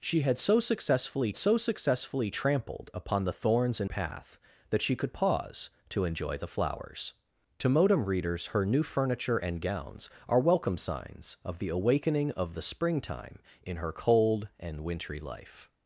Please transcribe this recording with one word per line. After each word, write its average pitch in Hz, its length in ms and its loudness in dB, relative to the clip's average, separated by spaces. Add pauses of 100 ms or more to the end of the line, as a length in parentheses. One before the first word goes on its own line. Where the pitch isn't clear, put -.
She 165 200 0
had 135 180 2
so 220 200 4
successfully 135 760 0
so 220 200 4
successfully 135 720 0
trampled - 640 -2
upon 98 300 0
the 90 100 0
thorns 120 480 2
in 98 80 -2
path - 540 -6 (320)
that 107 120 2
she 131 140 0
could - 180 -4
pause - 560 -2 (200)
to 98 140 0
enjoy 78 340 -2
the 87 100 -6
flowers. - 640 -4 (460)
To - 80 2
modem 156 380 4
readers 87 420 0
her 101 180 2
new 123 160 2
furniture 127 560 0
and 87 240 -2
gowns 85 480 -6 (180)
are 123 120 4
welcome 156 360 2
signs - 680 -6
of 90 160 -6
the 95 80 -2
awakening 143 640 2
of 85 220 -4
the 82 80 -6
springtime 139 760 -4 (240)
in 90 140 -6
her 82 160 -4
cold 110 560 4 (100)
and 78 220 -8
wintry 82 400 -6
life. 62 500 -14 (160)